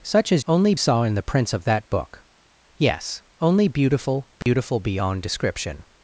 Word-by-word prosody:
"Such 215 0 +2
as 160 -10 +3
only 190 +5 +5
saw 115 0 +3
in 110 -2 0
the 100 - -2
prints 125 -6 0
of 105 -6 -4
that 110 -1 0
book?" - - -5 0.6
"Yes; - - -1 0.2
only 190 +5 +5
beautiful, 135 -3 0
beautiful 125 -1 0
beyond 95 -2 -3
description! - - -4
130 Hz, 160 wpm, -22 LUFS, 110-165 Hz, 0.6 s, only